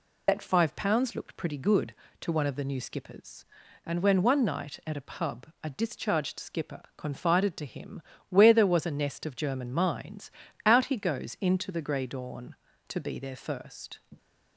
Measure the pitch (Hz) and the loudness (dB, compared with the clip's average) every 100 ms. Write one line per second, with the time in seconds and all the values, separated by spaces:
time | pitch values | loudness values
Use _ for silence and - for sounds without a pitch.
0 | _ _ - 202 - 180 160 - 196 226 | _ _ -2 -2 2 2 2 0 0 0
1 | 254 - - - 160 143 151 196 - - | 0 -4 -10 -6 -6 -2 2 2 0 -10
2 | - _ - 156 143 135 139 135 - 139 | -20 _ -2 0 0 -2 -4 -4 -6 -10
3 | - - - - - - - - - 175 | -10 -16 -16 -20 -20 -20 -20 -16 -6 0
4 | 196 190 202 285 208 - 151 - - 147 | 4 4 4 2 0 -2 -8 -10 -8 -8
5 | - - 156 123 - _ 160 135 226 - | -8 -4 -4 -4 -16 _ -8 -4 -6 -4
6 | - 165 135 - - - - 139 - - | 0 0 -2 -10 -8 -6 -6 -10 -18 -8
7 | 156 139 170 175 196 - 143 - - - | -6 -2 2 4 2 -4 -10 -10 -12 -14
8 | - - _ 185 220 226 196 175 165 147 | -16 -20 _ 8 10 10 6 4 2 -2
9 | 143 - 156 131 147 135 123 139 185 120 | -2 -2 -10 -4 -4 -2 -2 0 0 0
10 | - - - - - _ 214 247 - - | -8 -14 -16 -20 -20 _ 4 4 4 -2
11 | 175 131 131 - 185 185 - 165 147 139 | 0 -2 -6 -2 0 0 -2 -6 -2 -2
12 | 127 131 127 123 123 - _ _ _ 175 | -2 -6 -8 -10 -12 -16 _ _ _ -6
13 | 143 127 135 131 - 131 - - - - | -6 -6 -8 -10 -6 -6 -8 -16 -16 -18
14 | _ - _ _ _ | _ -20 _ _ _